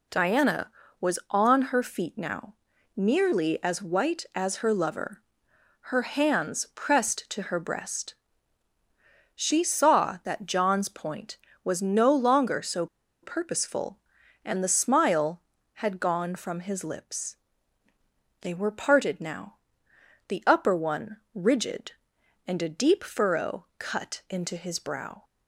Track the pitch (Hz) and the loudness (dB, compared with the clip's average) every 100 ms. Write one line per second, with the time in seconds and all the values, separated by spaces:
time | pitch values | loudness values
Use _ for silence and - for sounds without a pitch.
0 | _ 190 175 240 269 160 - _ - _ | _ 0 2 4 2 0 -6 _ -20 _
1 | 180 175 _ 202 220 269 262 247 247 - | -2 -2 _ 2 6 4 2 -2 -2 -6
2 | 170 - 165 98 - _ _ _ _ - | -6 -6 -8 -8 -10 _ _ _ _ -2
3 | 196 311 381 226 160 160 175 170 185 180 | 2 4 4 2 0 0 -2 -4 -2 0
4 | 285 339 - 190 190 - 226 208 160 - | 0 -4 -6 -4 -4 -2 0 2 0 -2
5 | - 202 _ _ _ _ _ _ - 262 | -10 -12 _ _ _ _ _ _ -4 -2
6 | 240 - 302 214 151 - - - - 285 | -2 0 2 2 0 -6 -8 -8 2 2
7 | 214 - - - 190 175 165 - - - | 2 -6 -8 -10 -4 -6 -4 -8 -6 -10
8 | - - _ _ _ _ _ _ _ _ | -10 -16 _ _ _ _ _ _ _ _
9 | _ _ _ - - 302 349 - 277 247 | _ _ _ -6 0 2 2 4 6 6
10 | - 185 - - 175 185 185 196 202 - | 4 -4 -8 -8 -2 2 4 2 0 -6
11 | 156 147 - - _ _ - 180 190 208 | -8 -8 -12 -20 _ _ -4 -2 2 4
12 | 240 285 240 269 233 147 - 180 170 _ | 6 6 4 4 2 -2 -4 -6 -6 _
13 | _ _ - - 339 - - - - - | _ _ -8 -8 -4 -4 -4 -6 -6 -10
14 | _ _ _ _ - 190 185 - - 285 | _ _ _ _ -4 -2 0 0 4 4
15 | 302 160 151 175 _ _ _ - 220 185 | 4 2 0 -4 _ _ _ -4 -4 -2
16 | 180 170 175 175 - 170 180 190 156 - | -2 0 -2 -6 -6 -6 -6 -6 -6 -10
17 | _ - - - _ _ _ _ _ _ | _ -8 -8 -12 _ _ _ _ _ _
18 | _ _ _ _ 175 175 208 214 - 285 | _ _ _ _ -10 -4 -4 -2 4 4
19 | 170 - 160 - 202 _ _ _ _ _ | 4 -4 -8 -8 -12 _ _ _ _ _
20 | _ _ - 190 - - - 175 160 151 | _ _ -8 -2 4 4 4 0 0 -4
21 | 113 214 _ 196 185 269 - - - - | -8 -16 _ 0 2 2 0 -8 -12 -20
22 | _ _ _ _ - 180 165 160 277 392 | _ _ _ _ -6 -4 -4 2 2 2
23 | - - 202 160 104 - _ _ - - | 0 0 0 2 -2 -6 _ _ -8 -8
24 | - - _ 185 175 175 180 165 - 139 | -8 -14 _ -6 -6 -8 -8 -8 -6 -8
25 | - 202 _ _ | -10 -14 _ _